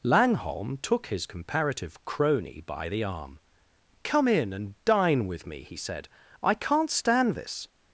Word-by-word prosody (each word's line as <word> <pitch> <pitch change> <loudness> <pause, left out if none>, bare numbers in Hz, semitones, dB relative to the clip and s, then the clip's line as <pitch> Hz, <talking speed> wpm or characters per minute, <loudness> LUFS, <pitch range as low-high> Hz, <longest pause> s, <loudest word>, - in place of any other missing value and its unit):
Langholm 195 - +3
took 235 +7 0
his 95 -4 -3
comparative 105 - -4
crony 145 -4 0
by 80 +2 -6
the 110 +4 -2
arm. 75 -8 -8 0.6
"Come 295 -3 +3
in 210 - +3
and 100 +1 -8
dine 175 - +4
with 85 -2 -8
me," - - -11
he - - -15
said; - - -7 0.3
"I 200 +3 +4
can't 300 +8 +2
stand 240 -2 +3
this! - - -7
140 Hz, 150 wpm, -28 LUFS, -, 0.6 s, dine